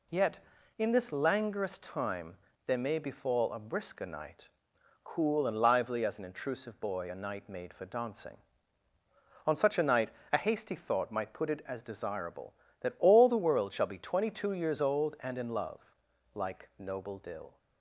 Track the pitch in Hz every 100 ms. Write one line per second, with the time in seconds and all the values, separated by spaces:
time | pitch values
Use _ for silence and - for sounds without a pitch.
0 | _ 175 185 - - - _ - 220 240
1 | 240 143 156 208 214 202 196 - - 160
2 | 117 90 82 95 _ _ - 127 131 160
3 | 147 120 135 123 113 113 107 180 - -
4 | 92 76 76 - - _ _ _ _ _
5 | - - 156 151 131 110 117 123 120 120
6 | 107 98 92 92 139 123 - - 107 92
7 | 90 92 101 101 - 95 87 - 95 120
8 | 117 98 - - _ _ _ _ _ _
9 | _ _ _ - - 151 - 165 147 120
10 | 110 - - 147 214 226 - 175 - 101
11 | 90 110 104 - 156 151 - 120 117 104
12 | 107 101 85 78 57 _ _ _ 127 -
13 | 180 220 247 233 170 131 98 - 98 92
14 | - 180 220 - 202 190 160 147 139 143
15 | 151 - 131 127 120 113 82 73 _ _
16 | _ _ _ 104 95 92 - - 95 95
17 | 98 98 87 80 73 _ _ _